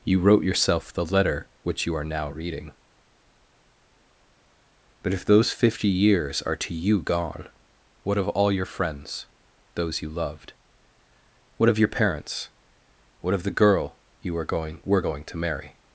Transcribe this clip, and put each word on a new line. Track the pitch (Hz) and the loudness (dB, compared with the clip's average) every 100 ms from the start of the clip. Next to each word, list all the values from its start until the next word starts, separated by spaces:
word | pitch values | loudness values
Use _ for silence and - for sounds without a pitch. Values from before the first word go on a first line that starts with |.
You | - 92 | 2 4
wrote | 92 107 | 6 6
yourself | 92 90 - 85 - | 4 0 2 0 -2
the | - | -6
letter | 87 95 95 73 - _ | 0 2 2 -2 -8 _
which | 90 85 | -6 -2
you | - | -2
are | 80 | -2
now | 78 78 73 | -4 -4 -6
reading. | 73 85 80 76 - _ _ _ _ _ _ _ _ _ _ _ _ _ _ _ _ _ _ _ _ _ _ | -6 -6 -8 -10 -18 _ _ _ _ _ _ _ _ _ _ _ _ _ _ _ _ _ _ _ _ _ _
But | 92 | -4
if | 92 - | -4 4
those | 104 110 | 6 4
fifty | - 117 - 104 | 2 0 2 0
years | 92 104 95 71 69 | 4 4 4 0 -6
are | - 80 | -6 -6
to | - | -6
you | 82 90 104 | -4 0 0
gone, | 78 85 82 - - _ _ _ _ _ | 0 -2 -2 -8 -16 _ _ _ _ _
what | 95 101 | -2 0
of | 95 | 0
all | - 101 | 2 2
your | 95 92 | 2 -4
friends, | - 87 73 71 - - _ _ _ _ - | -2 -4 -4 -12 -14 -14 _ _ _ _ -6
those | 85 - | -4 -4
you | 78 | -6
loved? | 80 78 76 - - _ _ _ _ _ _ _ _ _ _ | -4 -6 -6 -18 -20 _ _ _ _ _ _ _ _ _ _
What | 113 | 2
of | 107 | 4
your | 107 | 0
parents? | - 104 78 - - - _ _ _ _ _ _ _ | 2 -2 -2 -10 -12 -14 _ _ _ _ _ _ _
What | 87 | -2
of | 95 | -2
the | 92 | -2
girl | 85 104 92 76 - _ _ | 4 4 4 -2 -10 _ _
you | 90 | -6
were | 82 | -4
going | 80 85 78 80 | -2 -4 -4 -8
were | - 98 | 0 0
going | 85 76 | 0 -6
to | - 85 | -8 -6
marry? | 85 73 - _ _ | -4 -4 -10 _ _